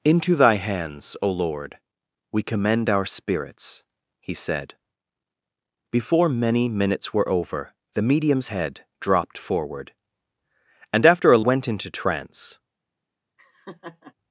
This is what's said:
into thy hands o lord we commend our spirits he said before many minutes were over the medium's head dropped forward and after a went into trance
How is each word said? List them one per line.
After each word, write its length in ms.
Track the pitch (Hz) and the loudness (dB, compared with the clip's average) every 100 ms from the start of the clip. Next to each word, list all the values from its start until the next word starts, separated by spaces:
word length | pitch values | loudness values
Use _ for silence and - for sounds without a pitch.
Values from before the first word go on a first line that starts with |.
into 320 | 151 170 180 | 4 2 2
thy 200 | 160 123 | 6 6
hands 600 | 104 98 95 80 73 - - | 6 -2 -4 -4 -8 -10 -4
o 80 | 101 | -4
lord 480 | 90 85 73 71 - _ _ _ _ _ | -2 -2 -4 -10 -16 _ _ _ _ _
we 100 | 110 | -4
commend 480 | - 110 101 113 107 | -2 -2 0 0 2
our 160 | 101 | 0
spirits 800 | 95 - - 87 71 - - - _ _ _ _ | -2 -6 -4 -4 -6 -10 -10 -10 _ _ _ _
he 140 | - | -10
said 400 | 87 - 76 71 - _ _ _ _ _ _ _ _ _ _ _ | -8 -4 -6 -6 -20 _ _ _ _ _ _ _ _ _ _ _
before 360 | 120 - 165 170 | -4 2 2 2
many 400 | 120 117 120 123 | 2 2 2 0
minutes 460 | 104 98 98 - | 0 0 0 -2
were 160 | 107 - | -2 0
over 440 | 92 82 73 - _ _ | -2 -2 -8 -10 _ _
the 80 | - | -4
medium's 460 | 110 151 151 135 | 0 2 2 0
head 400 | 123 98 78 - _ _ | -2 -4 -6 -8 _ _
dropped 360 | 98 92 82 - | 0 0 0 -14
forward 540 | - 90 73 73 71 _ _ _ _ _ _ _ _ _ - | -4 -4 -4 -10 -14 _ _ _ _ _ _ _ _ _ -2
and 120 | 110 | 4
after 280 | 147 175 165 | 4 6 6
a 100 | 120 | 6
went 280 | 110 131 123 | 4 0 -2
into 220 | 104 92 | -6 -8
trance 680 | - 95 78 67 - - - _ _ _ _ _ _ _ _ _ _ - 170 175 165 277 _ _ | -4 -2 -2 -8 -14 -14 -18 _ _ _ _ _ _ _ _ _ _ -20 -18 -20 -20 -20 _ _